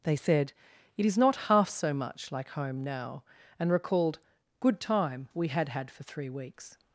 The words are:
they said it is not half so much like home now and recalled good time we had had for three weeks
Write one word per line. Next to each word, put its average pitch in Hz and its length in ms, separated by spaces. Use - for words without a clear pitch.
they 156 120
said 147 380
it 208 100
is 208 140
not 254 300
half 208 200
so - 260
much 131 380
like 131 180
home 135 320
now 131 420
and 170 120
recalled 175 480
good 254 200
time 143 540
we 170 140
had 143 220
had 135 200
for - 140
three 139 260
weeks - 480